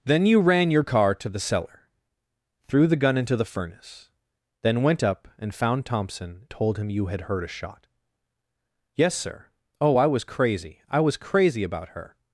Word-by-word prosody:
"Then 155 +7 +3
you 220 +1 +7
ran 180 -3 +4
your 150 -1 +4
car 110 -7 +3
to 100 - -9
the 105 +1 -8
cellar, - - -4 0.8
threw 145 +4 +4
the 165 - +3
gun 135 -3 +2
into 125 0 0
the 115 -1 -1
furnace, 90 -5 -11 0.5
then 115 +2 +2
went 155 +4 +2
up 95 -1 -1
and 105 -2 -8
found 120 +5 -1
Thompson 100 -3 -7
told 110 -1 -3
him 105 0 -5
you 100 -1 -3
had 95 0 -7
heard 95 -3 -5
a 85 - -8
shot?" - - -13 1.1
"Yes, - - +2
sir. - - -8 0.3
Oh, 145 -4 +4
I 125 - +5
was 130 -6 0
crazy! 100 - -3
I 145 +2 +2
was 150 -3 +2
crazy 180 - +1
about 95 - -7
her!" - - -15
120 Hz, 185 wpm, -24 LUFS, 100-150 Hz, 1.1 s, you